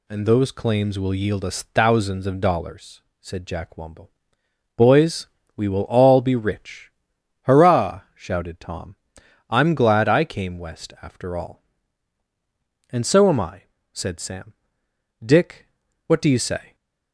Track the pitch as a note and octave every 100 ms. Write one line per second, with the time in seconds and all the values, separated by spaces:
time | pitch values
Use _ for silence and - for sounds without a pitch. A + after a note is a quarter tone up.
0 | _ G#2 G#2 A#2+ C3+ - A#2 G#2 G#2 G2
1 | F#2+ F#2+ G2+ G2+ F#2 - - - A2+ A#2
2 | G2 F#2+ F#2+ F#2+ G2 E2+ D#2+ D#2+ - -
3 | _ _ - G2 F2+ F2 E2+ - D#2+ F2
4 | G2 _ _ _ _ _ _ - A#2+ C#3
5 | E3 - - _ _ - G#2 G2 G2 A#2+
6 | C3+ C3 B2+ B2 G#2+ - - - - _
7 | _ _ _ _ - C#3 F3 D3+ F#2+ F#2+
8 | _ _ - F2+ E2+ E2 - D#2+ E2 -
9 | _ _ _ _ _ A#2 D#3+ D#3 A#2 G#2
10 | G#2+ A#2+ D#3 - F#2 F2 E2 D#2+ - -
11 | - _ F#2 F2 E2+ - _ _ _ _
12 | _ _ _ _ _ _ _ _ _ B2
13 | A#2 F#3+ G3+ C#3 F2+ F#2+ _ _ _ -
14 | G2 E2+ - F#2+ G#2+ _ _ _ _ _
15 | _ _ A2+ D#3 F3 - _ _ _ _
16 | - D#3+ D#3 B2 - E2+ - _ _ _
17 | _